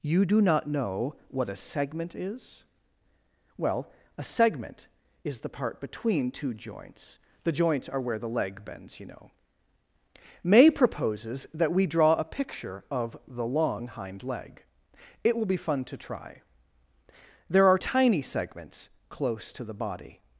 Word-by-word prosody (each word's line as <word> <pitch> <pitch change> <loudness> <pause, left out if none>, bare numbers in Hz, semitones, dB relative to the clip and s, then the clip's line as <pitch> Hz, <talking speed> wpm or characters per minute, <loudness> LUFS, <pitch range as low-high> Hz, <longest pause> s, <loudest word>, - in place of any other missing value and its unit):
You 170 +6 +3
do 210 +4 +4
not 160 -7 +4
know 135 -2 -2
what 130 -5 -3
a 100 - -6
segment 155 - -4
is? 205 +7 -8 0.9
Well, - - -1 0.3
a - - -6
segment 230 -1 0 0.4
is - - -6
the - - -6
part - - -6
between 155 - -1
two 135 -2 -5
joints. 110 -1 -12 0.2
The 165 - +1
joints 160 -3 +1
are 135 - -3
where 120 -3 -3
the 115 - -6
leg 100 -3 -3
bends, - - -13
you - - -13
know. - - -18 1.1
May 235 - +10
proposes 120 - 0
that 165 0 +1
we 190 +2 +4
draw 160 -1 +5
a 160 - +1
picture 160 - -7
of 120 -4 -3
the 120 -2 -5
long 130 -1 0
hind 95 -4 -11
leg. - - -8 0.6
It 230 +1 +3
will 225 - 0
be 190 -2 +1
fun 145 -6 -2
to - - -10
try. - - -11 1.1
There 195 +2 +7
are 185 0 +8
tiny 240 - +3
segments - - -6 0.2
close 115 -6 -4
to 125 - -9
the 110 -1 -9
body. 100 -3 -8
150 Hz, 155 wpm, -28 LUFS, 120-185 Hz, 1.1 s, May